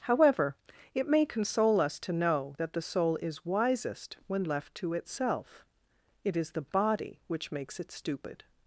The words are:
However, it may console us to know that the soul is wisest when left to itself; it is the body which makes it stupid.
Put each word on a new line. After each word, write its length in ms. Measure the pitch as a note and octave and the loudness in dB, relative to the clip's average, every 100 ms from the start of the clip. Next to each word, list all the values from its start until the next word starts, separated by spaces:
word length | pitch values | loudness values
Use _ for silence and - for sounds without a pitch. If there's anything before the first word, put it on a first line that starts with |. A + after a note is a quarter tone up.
However, 500 | - B3 D4+ C4 C#3+ - - - - | 0 6 6 6 -2 -2 -20 -20 -8
it 140 | C4 C4+ | -6 2
may 180 | D4+ | 2
console 540 | D4+ A3+ G#3 - A3 G#3 | 2 0 -2 2 4 4
us 200 | D3+ - | 2 -2
to 120 | - | -4
know 440 | E3+ E3+ D3+ C#3 C#3+ | 0 2 2 -2 -6
that 160 | E3 | -4
the 100 | E3+ | -4
soul 340 | - F#3 E3 D#3+ | -2 0 2 0
is 280 | E3+ D3+ | -4 -6
wisest 720 | E3+ G3 B3 B3+ A#2+ G2+ - - - | -4 0 2 0 -2 -8 -14 -18 -4
when 180 | G3 | -2
left 300 | E3+ C#3+ - - | 0 -2 -4 -8
to 180 | E3+ | -4
itself; 720 | E3+ - - B3+ C3 - - _ _ _ _ _ _ | -4 -6 -4 0 0 -4 -20 _ _ _ _ _ _
it 120 | G3+ E3+ | -2 -2
is 160 | D#3+ | -2
the 100 | E3 | -6
body 580 | C#3 F#3+ G#3+ A3 - - - | -2 0 0 0 -4 -12 -8
which 240 | E3 - | -6 -4
makes 300 | D3 C#3 - | -8 -8 -10
it 100 | E3 | -12
stupid. 540 | - - C#3+ - - - _ | -6 -4 -4 -8 -14 -20 _